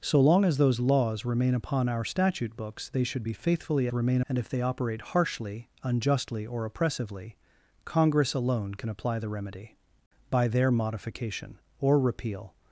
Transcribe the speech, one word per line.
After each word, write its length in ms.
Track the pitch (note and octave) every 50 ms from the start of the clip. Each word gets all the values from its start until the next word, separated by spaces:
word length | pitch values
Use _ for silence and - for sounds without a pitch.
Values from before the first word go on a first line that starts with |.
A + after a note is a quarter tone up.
| -
So 160 | - - C#3+
long 260 | C3 D3 E3+ G3 G3+
as 120 | F3+ D3
those 220 | C3 D3 C3+ B2 A2+
laws 460 | B2 C3 C#3 C#3 B2 A2+ A2 G#2+ -
remain 280 | B2 A#2+ A#2+ B2 B2+ B2+
upon 340 | A#2+ - - C#3+ C3 B2
our 160 | B2 A#2+ A#2 A2+
statute 520 | - - F#3 F#3 F#3+ F3+ - A#2+ G#2+ A2
books 340 | A2+ A2 G#2+ A2 - - -
they 140 | - C3 B2+
should 200 | - - B2+
be 120 | G#2+ A2 A2+
faithfully 540 | - - E3+ F3 E3 - - D#3 C#3 B2+ A#2+
remain, 280 | A#2+ A#2+ A#2 B2 B2+ B2+ B2+ -
and 100 | C3 B2
if 80 | A#2
they 140 | - - B2+
operate 500 | B2 B2+ B2+ - B2+ A#2 A2+ A2 - -
harshly, 560 | - F3+ E3+ - - - A#2 G2+ G2+ A2+ A#2 _ _ _ -
unjustly, 640 | C3 B2 A#2+ A2 C#3 C#3+ B2+ - - A#2 A2 G#2+
or 160 | A#2 A#2+ A#2 A2+
oppressively 720 | A2 _ - E3 D#3 - - A#2+ G#2 G2+ F#2+ F#2+ G#2+ - _ _ _ _ _ _ _ _ _ _
Congress 500 | - - E3 D#3+ D#3 D3 D3 C#3 - -
alone 420 | C3+ B2 B2+ B2+ A2+ G2+ G2 G2
can 140 | - - A#2
apply 300 | G#2 - - B2 A#2 A2+
the 80 | A2
remedy 480 | G#2+ G#2+ G#2 G2+ G2 F#2 G2 G#2 - _ _ _ _ _ _ _ _ _ _ _ _
by 160 | - B2 B2
their 240 | A#2 A2 B2 B2+ C3
modification 880 | B2 A#2 A2 A2 A2 G#2 - A2+ - - B2 A2 - - A2 G#2 G#2+ - _ _ _ _
or 180 | C#3 C3+ D3 C#3+
repeal. 560 | C3 B2 A2+ - - A2+ G2+ F#2+ G2 G2 _ _ _ _